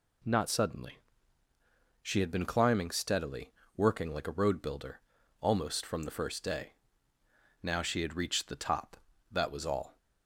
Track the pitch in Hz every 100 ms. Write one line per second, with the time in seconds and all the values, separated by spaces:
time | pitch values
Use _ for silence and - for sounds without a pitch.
0 | _ _ 113 113 - - 104 - 60 -
1 | _ _ _ _ _ _ _ _ _ _
2 | - 104 90 90 90 - 120 110 85 -
3 | - 98 78 65 - _ _ - 107 -
4 | 82 76 73 78 101 90 76 69 67 -
5 | _ _ _ _ 92 104 76 - - 82
6 | 76 - 76 - - 73 - _ _ _
7 | _ _ _ _ _ _ 90 85 85 90
8 | 82 78 87 - - 143 - 80 - -
9 | _ _ _ 92 80 71 78 67 - _
10 | _ _